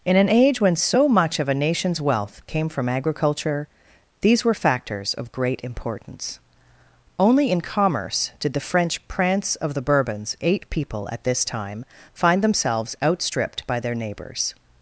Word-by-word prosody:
In 185 +1 +3
an 195 +1 +6
age 250 +4 +5
when 190 -5 +4
so 250 - +4
much 170 - +3
of 150 - -1
a 140 - +2
nation's 165 +4 0
wealth 110 -9 -2
came 160 0 -2
from 135 -5 -3
agriculture 150 +2 -1 0.5
these 225 +4 +5
were 230 - +5
factors 105 - -1
of 120 - -10
great 130 0 -2
importance. 125 -1 -8 0.8
Only 255 +8 +5
in 180 -1 +1
commerce 195 +3 0
did 150 - -2
the 145 - -2
French 170 +2 -1
PRANCE 190 +1 0
OF 155 -3 -4
THE 140 - -3
BOURBONS 120 -7 0
eight 180 +4 0
people 110 -10 -5
at 115 - -9
this 125 0 +1
time 105 +1 -7 0.3
find 175 +2 +3
themselves 115 - +1
outstripped 165 +4 -1
by 125 -2 -2
their 120 0 -4
neighbors. 110 -3 -4
150 Hz, 160 wpm, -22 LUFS, 125-185 Hz, 0.8 s, an